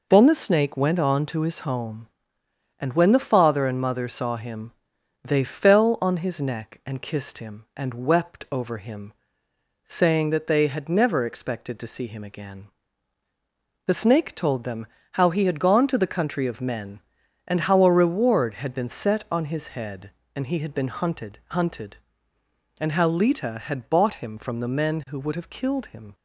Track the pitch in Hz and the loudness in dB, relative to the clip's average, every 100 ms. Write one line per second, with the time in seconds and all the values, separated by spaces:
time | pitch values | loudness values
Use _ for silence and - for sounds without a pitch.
0 | _ 196 262 320 - 160 143 - 143 175 | _ 8 8 6 2 2 2 0 0 2
1 | 139 139 147 165 160 - 143 127 113 110 | 2 2 -2 -2 -4 -4 -4 -4 -6 -10
2 | 113 _ _ _ _ _ _ _ 139 131 | -16 _ _ _ _ _ _ _ -2 4
3 | 175 254 - 202 160 143 135 127 127 127 | 4 4 4 6 6 4 -2 0 -2 -4
4 | 123 - 123 117 117 110 110 _ _ _ | -6 -6 -4 -4 -8 -10 -12 _ _ _
5 | _ _ - 139 131 - 202 208 226 233 | _ _ -2 -2 -2 2 6 6 6 2
6 | 185 180 185 170 135 117 110 - - 135 | 0 0 -4 -4 -4 -4 -10 -14 -8 -8
7 | - 147 - - 110 104 - - 131 120 | -4 -6 -6 -12 -12 -14 -16 -8 -6 -4
8 | 127 170 170 - - 135 120 113 101 104 | 2 2 2 -16 -8 -6 -6 -8 -8 -12
9 | 101 _ _ _ _ _ _ _ _ - | -14 _ _ _ _ _ _ _ _ 0
10 | 170 160 156 156 156 151 151 143 139 180 | 2 2 2 -2 0 2 2 -2 -2 0
11 | 240 160 120 - - 113 - 113 117 - | 2 0 -2 -6 -8 -8 -8 -10 -10 -8
12 | 120 107 104 - 101 98 104 _ _ _ | -8 -8 -12 -14 -14 -16 -20 _ _ _
13 | _ _ _ _ _ _ _ _ - 175 | _ _ _ _ _ _ _ _ -4 0
14 | 220 285 - - 156 131 120 113 110 _ | 4 4 2 -4 -2 -2 -4 -8 -10 _
15 | _ - 180 180 185 156 180 214 269 240 | _ 2 2 4 0 2 4 4 4 0
16 | 185 - 151 - 127 110 127 113 101 101 | 0 -2 -4 -2 -4 -4 -6 -6 -8 -14
17 | _ _ _ _ - 180 156 190 185 175 | _ _ _ _ -4 -2 2 6 6 6
18 | 175 180 247 196 117 104 135 131 123 - | 4 2 2 2 0 -4 -8 -6 -6 -2
19 | 202 214 - 170 151 160 - 127 107 95 | 0 -2 -2 -4 -2 -6 -8 -10 -8 -10
20 | 90 _ _ 139 127 165 151 139 131 - | -16 _ _ -8 -4 -4 -4 -4 -4 -2
21 | 170 165 107 - _ 180 170 - 104 - | -4 -4 -10 -14 _ -2 -2 -4 -14 -14
22 | _ _ _ _ _ _ _ _ 156 156 | _ _ _ _ _ _ _ _ -4 2
23 | 165 170 226 - 123 113 - 131 - 165 | 2 2 0 0 -4 -8 -8 -8 0 2
24 | 208 - 113 107 - 117 120 135 156 160 | 2 -2 -12 -8 -6 -4 -4 -2 -2 -4
25 | 139 139 147 156 - - 262 277 - 107 | -6 -8 -6 -6 -10 -6 -4 -4 -6 -16
26 | 104 98 | -18 -18